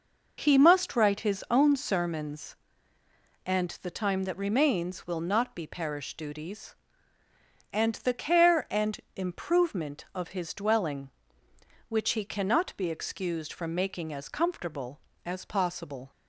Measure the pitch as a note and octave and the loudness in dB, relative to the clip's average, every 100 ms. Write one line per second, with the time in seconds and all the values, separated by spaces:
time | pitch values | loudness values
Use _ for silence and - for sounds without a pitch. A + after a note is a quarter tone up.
0 | _ _ _ - - C4+ D4 F#4 - A#3+ | _ _ _ -2 4 8 8 8 2 2
1 | G#3 G3+ G#3+ G3 - B3+ D4 C#4 - F#3 | 2 4 -2 -2 0 4 4 4 0 0
2 | F3 D#3+ D3+ D3+ - - _ _ _ _ | 0 -2 -6 -8 -12 -20 _ _ _ _
3 | _ _ _ _ - F#3 F3+ - F3+ - | _ _ _ _ -2 0 -2 -4 -8 -2
4 | G#3 F#3+ F#3+ F3+ G3 A3+ D4+ F#3+ F3 F3+ | -2 0 -2 -4 -2 2 4 2 -2 -6
5 | - E3 E3+ G#3 B3 - D#3 - D#3+ D3 | -4 -2 0 0 0 -6 -10 -4 -4 -4
6 | C#3+ - D3+ D3 D#3+ G#3 - _ _ _ | -8 -8 -8 -6 -8 -10 -14 _ _ _
7 | _ _ _ _ _ _ _ G#3 A3+ A3 | _ _ _ _ _ _ _ 0 0 0
8 | B3+ B3 - E4+ F4 E4+ - G#3+ G#3+ - | -2 -4 2 6 6 4 0 -2 -2 -4
9 | _ - F#3 - - F4 F4 F#3 D3+ C#3+ | _ -6 -6 -6 0 2 2 0 -6 -8
10 | - F#3 F3 F#3 E3+ - G#3 A3 E3+ C#3+ | -10 -8 -6 -6 -8 -4 0 2 0 -4
11 | C#3 _ _ _ _ _ _ - _ A3 | -10 _ _ _ _ _ _ -20 _ -2
12 | G#3+ A3+ G3+ G#3 F#3+ C4+ - - F3 D#3+ | 0 -4 -4 -4 2 2 0 -4 -4 -4
13 | - - F3+ E3 D3+ - E3 E3+ F#3+ F#3 | -8 -4 -4 -4 -6 -6 -4 -2 -2 -4
14 | D#3+ C#3+ - - F4 - F3 D3 B2 C#3+ | -6 -8 -10 -2 -2 -2 -8 -6 -8 -10
15 | _ _ E3+ F#3 - G3+ F3+ - D3+ C3+ | _ _ -8 -8 -4 0 0 -2 -10 -10
16 | C3 _ | -12 _